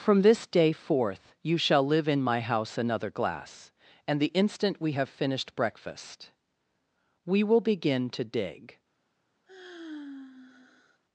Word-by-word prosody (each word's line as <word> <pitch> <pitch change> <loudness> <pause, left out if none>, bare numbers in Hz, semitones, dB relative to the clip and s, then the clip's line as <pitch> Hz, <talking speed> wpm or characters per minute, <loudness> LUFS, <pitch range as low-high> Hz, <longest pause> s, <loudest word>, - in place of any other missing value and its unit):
From 205 -3 +5
this 220 +2 +6
day 165 -3 +4
forth 115 - -3
you 165 +2 +1
shall 145 -2 +4
live 155 +3 +1
in 140 -3 +1
my 120 -1 +1
house 115 -2 -3
another 115 -4 -3
glass - - -6 0.4
and 145 0 0
the 150 +1 0
instant 195 -2 0
we 155 -1 -2
have 135 -1 -1
finished 135 -5 -4
breakfast, - - -7 0.9
we 195 +4 +2
will 230 +2 +4
begin 150 - 0
to 130 - -5
dig." 110 - -8
150 Hz, 130 wpm, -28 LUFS, 125-185 Hz, 0.9 s, this